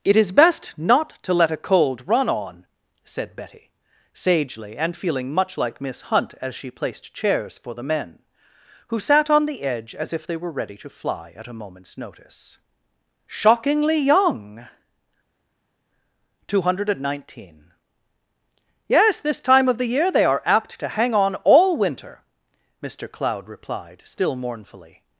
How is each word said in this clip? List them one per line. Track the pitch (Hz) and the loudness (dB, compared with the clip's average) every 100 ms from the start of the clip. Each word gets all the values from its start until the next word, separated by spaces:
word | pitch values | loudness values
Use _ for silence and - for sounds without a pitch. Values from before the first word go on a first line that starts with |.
It | - | 4
is | 202 185 | 4 4
best | 196 339 - - - | 6 6 4 -8 -6
not | 170 262 311 - | 2 2 2 -10
to | - | -2
let | 180 160 | 2 2
a | 156 | 0
cold | - 185 143 123 131 | 2 4 4 0 -2
run | 247 233 | 0 2
on," | 117 95 87 _ _ _ _ | -2 -4 -14 _ _ _ _
said | - - 104 | -10 -8 -8
Betty, | 101 98 - _ _ _ _ _ | -12 -16 -18 _ _ _ _ _
sagely, | - 185 170 139 117 104 | -4 0 0 0 -8 -12
and | 117 165 175 | -6 -6 -4
feeling | 185 135 127 | -4 -2 -2
much | 160 185 - | -2 -2 -2
like | 120 - | -4 -4
Miss | 139 123 - | -8 -8 0
Hunt | 208 117 - | 0 -2 -8
as | 131 | -10
she | - 131 | -8 -12
placed | - 139 - - | -6 -6 -6 -12
chairs | - 208 147 104 - | -4 -2 -2 -4 -12
for | 127 | -12
the | 113 | -10
men, | 135 156 92 82 _ _ _ _ _ _ _ | -4 -4 -6 -16 _ _ _ _ _ _ _
who | 226 | -4
sat | - 294 302 | 2 2 4
on | 302 | 2
the | 302 277 | 2 -4
edge | 139 120 113 | -4 -4 -8
as | - 165 | -8 -4
if | 160 | -4
they | - | -4
were | 165 170 | -6 -4
ready | 135 107 101 | -6 -8 -10
to | 143 | -16
fly | - 147 92 82 | -6 -6 -6 -10
at | 90 123 | -16 -14
a | |
moment's | 113 104 90 92 - | -12 -12 -14 -14 -12
notice. | 113 - - - - - _ _ _ _ _ _ _ | -12 -14 -14 -10 -10 -12 _ _ _ _ _ _ _
''SHOCKINGLY | - 214 233 277 294 302 320 | 2 4 4 2 0 0 0
YOUNG" | 277 330 392 131 104 107 120 _ _ _ _ _ _ _ _ _ _ _ _ _ _ _ _ _ - | 4 4 2 -2 -10 -18 -20 _ _ _ _ _ _ _ _ _ _ _ _ _ _ _ _ _ -2
two | 202 | 0
hundred | 170 185 202 180 | 0 -2 -2 -2
nineteen" | 139 143 139 - 92 76 78 _ _ _ _ _ _ _ _ _ _ _ _ | -4 -6 -10 -18 -18 -20 -20 _ _ _ _ _ _ _ _ _ _ _ _
Yes, | 262 427 - | 4 4 2
this | 294 - | -2 -2
time | - 262 262 | 4 4 4
of | 220 | 0
the | 240 | -2
year | 254 359 | 0 2
they | 285 | 4
are | 170 135 | 4 2
apt | 160 208 - - | 2 2 0 -10
to | 139 | -6
hang | - 240 | -2 0
on | 220 196 190 | 2 0 2
all | 180 269 381 | 6 8 6
winter," | 294 185 123 - 131 _ _ _ _ _ _ | 2 0 -2 -14 -20 _ _ _ _ _ _
Mister | 139 - 113 | -10 -8 -12
Cloud | - 135 104 98 | -4 -4 -4 -8
replied, | 107 - 110 85 90 | -16 -8 -8 -8 -16
still | - - 175 127 | -14 -2 -2 -2
mournfully. | 123 113 101 98 82 _ _ | -6 -8 -14 -20 -20 _ _